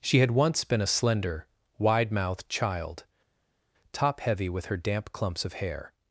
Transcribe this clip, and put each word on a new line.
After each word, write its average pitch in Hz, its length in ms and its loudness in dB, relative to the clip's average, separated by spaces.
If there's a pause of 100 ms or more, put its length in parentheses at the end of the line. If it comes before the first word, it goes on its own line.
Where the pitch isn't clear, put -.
She - 160 2
had 127 140 6
once 147 320 2
been 113 180 0
a 98 60 0
slender, 98 580 0 (320)
wide 110 340 4
mouthed 95 380 -2
child, 85 560 -4 (880)
top 143 260 0
heavy 98 300 0
with 87 160 -4
her 98 120 -2
damp 104 360 -4
clumps 92 320 -4
of 92 80 -6
hair. 78 400 -6 (160)